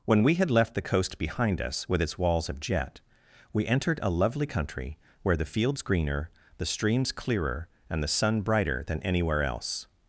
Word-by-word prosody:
'When 110 -2 +6
we 150 +7 +6
had 190 0 +2
left 115 -1 +4
the 100 - -2
coast 95 0 0
behind - - -1
us, - - -3
with - - +1
its - - -2
walls 85 -2 +1
of 70 - -6
jet, 75 - -3 0.5
we 105 0 0
entered 140 +7 +2
a 100 - +1
lovely 110 - +1
country 75 - -5 0.2
where 95 -4 +3
the 80 - -2
fields 115 - 0
greener, 75 -4 -1 0.3
the - - -4
streams 120 +4 +1
clearer, 85 +3 -2 0.2
and 80 -1 -2
the 75 - -2
sun 110 +8 +3
brighter 100 - +1
than 80 -2 -4
anywhere 85 -5 +1
else. 65 -3 -3
95 Hz, 190 wpm, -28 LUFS, 80-110 Hz, 0.5 s, When